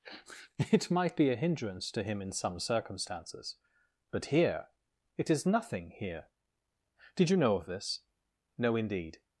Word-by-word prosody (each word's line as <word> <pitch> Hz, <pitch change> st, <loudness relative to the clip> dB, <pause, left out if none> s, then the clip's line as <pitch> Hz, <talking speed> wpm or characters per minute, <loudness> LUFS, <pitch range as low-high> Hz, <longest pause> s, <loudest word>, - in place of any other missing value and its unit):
"It 220 Hz, -2 st, +3 dB
might 175 Hz, -1 st, +2 dB
be 155 Hz, -4 st, +6 dB
a 125 Hz, -, +2 dB
hindrance 120 Hz, -, -2 dB
to 115 Hz, -, -2 dB
him 105 Hz, -1 st, -4 dB
in 95 Hz, 0 st, -7 dB
some 90 Hz, -2 st, -3 dB
circumstances; 110 Hz, -1 st, -4 dB, 0.5 s
but -, -, -3 dB
here. -, -, +3 dB, 0.5 s
It -, -, -2 dB
is 160 Hz, 0 st, +3 dB
nothing 180 Hz, -, +1 dB
here. 85 Hz, -6 st, -8 dB, 0.9 s
Did 185 Hz, -3 st, +5 dB
you 195 Hz, -, +6 dB
know 115 Hz, -, +5 dB
of -, -, -10 dB
this?" -, -, -4 dB, 0.6 s
"No, 120 Hz, -1 st, +3 dB
indeed." 100 Hz, -8 st, -3 dB
115 Hz, 145 wpm, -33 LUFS, -, 0.9 s, be